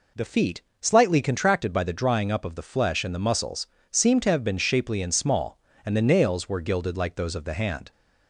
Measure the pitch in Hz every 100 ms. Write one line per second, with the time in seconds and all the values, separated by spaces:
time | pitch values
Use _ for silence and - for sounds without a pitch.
0 | _ - 113 233 131 82 _ _ - 220
1 | 226 160 131 123 190 196 107 90 90 87
2 | 127 117 101 107 87 82 - 131 104 78
3 | 95 87 104 113 62 - - _ _ -
4 | 233 254 214 160 107 92 - 131 120 104
5 | 87 - 143 110 62 _ _ _ - 107
6 | 117 185 120 90 - 95 85 92 90 90
7 | 87 - 85 85 80 78 110 73 - _
8 | _ _